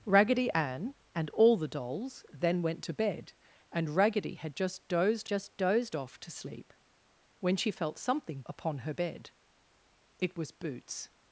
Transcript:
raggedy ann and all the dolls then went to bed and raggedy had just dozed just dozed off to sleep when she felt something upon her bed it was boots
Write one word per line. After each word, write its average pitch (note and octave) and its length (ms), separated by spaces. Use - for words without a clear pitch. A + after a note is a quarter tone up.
raggedy A3 460
ann D#3 440
and D#3 180
all A3+ 260
the D#3 100
dolls D3 640
then E3+ 300
went D#3+ 220
to E3 100
bed G#3+ 400
and D#3+ 240
raggedy F#3+ 400
had D3+ 200
just - 320
dozed G3 420
just - 300
dozed G3+ 400
off C3+ 240
to - 120
sleep - 420
when F#3 160
she G3 160
felt D#3+ 260
something E3 480
upon D3 340
her C#3 140
bed - 380
it F3+ 180
was D#3+ 160
boots - 580